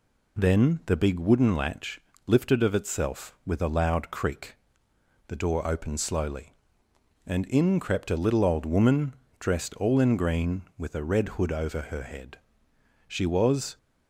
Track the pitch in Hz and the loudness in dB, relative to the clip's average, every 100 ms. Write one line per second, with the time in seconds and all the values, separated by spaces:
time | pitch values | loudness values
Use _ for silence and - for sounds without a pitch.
0 | _ _ _ - 92 95 135 165 - 85 | _ _ _ 0 4 6 4 2 -2 2
1 | 101 90 85 123 120 82 71 - - - | 2 2 2 4 4 2 -2 -6 -14 -14
2 | _ _ - 120 - 127 113 101 - - | _ _ 2 2 4 2 2 0 -4 -4
3 | 71 - - _ - 82 82 80 82 82 | -4 -4 -16 _ -6 -2 0 0 2 0
4 | - - 85 67 - _ _ _ _ _ | -4 -6 -4 -6 -18 _ _ _ _ _
5 | _ _ - 80 87 82 82 80 - 76 | _ _ -14 -4 -2 -2 -2 -4 -4 -6
6 | - 85 76 67 - _ _ _ _ _ | -4 -4 -4 -8 -14 _ _ _ _ _
7 | _ _ - 92 95 135 175 190 - 98 | _ _ -4 -4 2 2 2 0 0 -4
8 | - 80 98 117 95 80 78 87 117 143 | -2 0 2 2 2 0 0 4 4 4
9 | 143 - _ _ - 85 - - 104 135 | -2 -8 _ _ -4 -2 -4 -4 0 2
10 | 127 110 85 82 85 92 87 - 82 80 | 2 2 2 0 0 -4 -8 -10 -8 -6
11 | 76 107 101 - 87 78 80 78 73 76 | 0 0 0 -2 -2 -2 -4 -6 -8 -10
12 | 65 71 65 - _ _ _ _ _ _ | -10 -14 -16 -20 _ _ _ _ _ _
13 | _ - 90 90 117 139 - - _ _ | _ -4 0 2 2 0 -4 -14 _ _